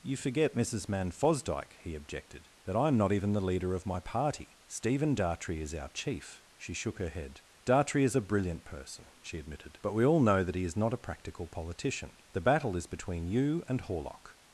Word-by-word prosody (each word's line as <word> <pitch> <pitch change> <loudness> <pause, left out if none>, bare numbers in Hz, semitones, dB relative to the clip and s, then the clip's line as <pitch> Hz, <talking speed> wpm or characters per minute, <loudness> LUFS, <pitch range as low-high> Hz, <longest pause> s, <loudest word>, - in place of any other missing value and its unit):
"You 135 - -3
forget, 140 +3 +1
Missus 115 -3 -1
Man 95 -3 -1
Fosdyke," 145 - 0
he 85 - -9
objected, 75 -1 -11
"that - - -5
I 150 - +5
am 135 -6 +5
not 100 -2 +4
even 100 0 +2
the 105 -2 +1
leader 90 0 0
of 90 - -6
my 90 -2 -2
party. - - -3
Stephen 140 +6 +1
Dartrey 85 -6 -1
is 75 -2 -6
our - - -8
chief." - - -6
She - - -9
shook - - -4
her - - -3
head. - - -11 0.2
"Dartrey 140 +2 +5
is 130 - +2
a 120 -8 +1
brilliant 95 -5 0
person," 65 - -13 0.2
she - - -8
admitted, - - -14
"but 105 0 -2
we 115 +3 +5
all 155 +3 +7
know 100 -5 +6
that 90 +1 -4
he 90 - -1
is 85 0 -4
not 115 +3 +2
a 125 - -6
practical - - -9
politician. 85 0 -5 0.2
The - - -3
battle 90 - +4
is 85 - -5
between 85 -1 -6
you 140 - +2
and 130 0 -1
Horlock." 80 -8 -8
100 Hz, 210 wpm, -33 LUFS, 90-130 Hz, 0.2 s, all